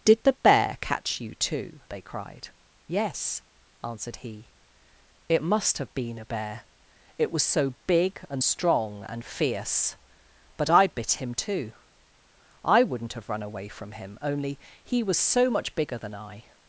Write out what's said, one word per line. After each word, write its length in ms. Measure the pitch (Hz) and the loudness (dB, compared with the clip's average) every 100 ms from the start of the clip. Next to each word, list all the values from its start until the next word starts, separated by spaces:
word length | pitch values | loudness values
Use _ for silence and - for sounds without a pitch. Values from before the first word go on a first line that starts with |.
"Did 200 | - 220 | 8 8
the 100 | 269 | 6
Bear 440 | 254 220 127 107 - | 6 6 6 4 -4
catch 400 | - - - - | -4 -4 -4 -6
you, 140 | 113 | -8
too?" 440 | - - 143 104 143 _ | -4 -4 -2 -6 -12 _
they 120 | 101 | -14
cried. 480 | - 110 98 110 - _ _ _ - | -10 -10 -10 -14 -20 _ _ _ -6
"Yes," 540 | 180 214 - - - _ _ _ _ | -2 -2 -4 -6 -6 _ _ _ _
answered 340 | 120 113 - - | -10 -8 -10 -10
he. 300 | 120 107 113 _ _ _ _ _ _ _ - | -12 -12 -16 _ _ _ _ _ _ _ 0
"It 140 | 160 | 0
must 340 | 156 208 - - | 2 2 0 -2
have 160 | 139 | -4
been 240 | - 120 117 | -4 -4 -8
a 80 | |
Bear. 360 | 110 113 107 110 - _ _ _ _ - | -6 -6 -4 -8 -16 _ _ _ _ -2
It 140 | 151 | -2
was 120 | 160 | 0
so 320 | - 160 139 127 | 0 0 0 -2
big 340 | - 170 185 - - | 2 4 2 -2 -8
and 140 | 139 | -4
strong 640 | - - 175 139 110 104 101 | -2 0 2 2 0 -8 -10
and 160 | 120 - | -10 -10
fierce. 720 | - 143 101 104 - - - _ _ _ _ _ - | -2 0 0 -4 -4 -4 -6 _ _ _ _ _ -4
But 140 | 151 | 4
I 180 | 175 196 | 6 6
bit 260 | - 113 | 0 -4
him, 200 | - 127 | -2 -2
too. 400 | 120 - 190 113 - _ _ _ _ _ _ _ _ | -4 -4 -4 -4 -10 _ _ _ _ _ _ _ _
I 200 | - 208 | 4 6
wouldn't 300 | 233 123 117 | 4 0 -6
have 160 | 120 - | -8 -4
run 140 | 107 | -4
away 240 | 104 104 101 | -4 -8 -10
from 240 | - 104 | -10 -12
him, 260 | 104 98 101 | -10 -12 -6
only 360 | 147 143 139 143 - - | -4 -2 -4 -6 -14 -20
he 200 | - 240 | -2 0
was 140 | 208 170 | 2 0
so 320 | - 247 254 | 2 4 4
much 260 | 233 - - | 2 -2 -2
bigger 220 | 151 120 | -2 -4
than 180 | 107 101 | -8 -10
I." 300 | 104 104 - _ | -12 -14 -18 _